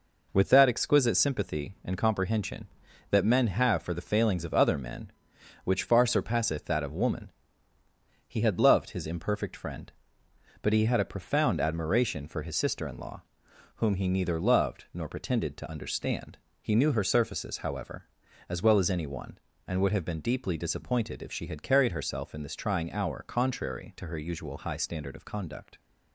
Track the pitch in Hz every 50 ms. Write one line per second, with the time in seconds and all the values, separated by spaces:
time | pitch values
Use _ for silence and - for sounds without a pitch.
0 | _ _ _ _ _ _ - 98 95 - 127 139 139 127 117 - - - 147 147
1 | 123 117 92 - - 143 131 - - - - 78 71 - - _ - 92 92 -
2 | - 110 104 98 95 87 113 110 101 - - - - - - - - - - -
3 | _ _ - 101 90 110 120 131 127 104 85 104 127 123 98 - - - 85 82
4 | - - 107 107 117 110 95 90 85 82 - - 139 123 - 73 64 58 55 55
5 | - 92 _ _ _ _ _ _ - - - - _ - 95 - - - 120 120
6 | 123 120 - 104 - - 120 117 113 - 78 76 _ - 80 78 73 69 76 85
7 | 113 123 101 - - 104 _ _ _ _ _ _ _ _ _ _ _ _ _ _
8 | _ _ _ _ _ _ - 117 107 113 92 90 117 139 120 90 - - - 90
9 | 80 80 82 90 - - 104 - 104 92 - - - 78 69 - - - _ _
10 | _ _ _ _ _ _ _ _ _ _ _ - - 104 107 110 110 113 123 110
11 | 95 - - 95 - - - 147 156 127 95 76 73 80 80 82 80 78 92 120
12 | 127 - - 76 71 69 - 82 73 80 - - - 139 - - 82 71 65 62
13 | 55 53 - - _ _ _ _ _ _ _ - - _ _ _ 117 107 98 92
14 | 95 92 92 95 90 82 85 80 87 113 123 101 73 64 - - - _ - 87
15 | 82 - - 87 - - 127 117 85 78 73 - - - 80 73 73 - - -
16 | - 135 117 - - - - _ _ _ _ _ _ - 104 110 139 156 127 113
17 | 92 - - 123 110 - 104 - - - - - - 80 69 67 - - - -
18 | - _ _ _ _ _ - - - - 90 85 92 110 107 101 90 87 92 87
19 | 80 69 69 58 50 - - _ _ _ _ _ _ - 92 92 95 95 98 98
20 | 78 87 82 80 - 120 123 127 - 95 85 78 87 82 - 104 - - 127 120
21 | 110 - 64 - - - - - - 80 82 76 - - 135 139 131 113 87 80
22 | 71 - - 67 71 - - 73 73 69 - - - 110 98 87 82 - - 104
23 | 98 85 64 - - - - 120 127 131 127 - - 65 64 53 - - - -
24 | 92 80 85 78 76 85 85 80 82 71 69 71 - 82 76 76 - - 85 78
25 | 71 69 65 - _ - - 107 95 80 - - - _ - _ _ _ _ _
26 | _ _